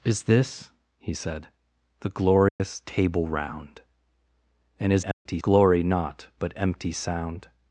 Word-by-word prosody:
"Is 110 -2 0
this," 130 +4 +2 0.3
he - - -7
said, - - -7 0.5
"the - - -5
glorious 95 0 +2
Table 85 -4 0
Round, 75 -1 -7 1.0
And 100 0 +2
is 95 -1 +2
empty 95 -2 -6
glory 90 0 +6
naught 90 -5 -2
but 85 0 -4
empty 90 -2 -2
sound? 85 0 -6
90 Hz, 125 wpm, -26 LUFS, 85-100 Hz, 1.0 s, glory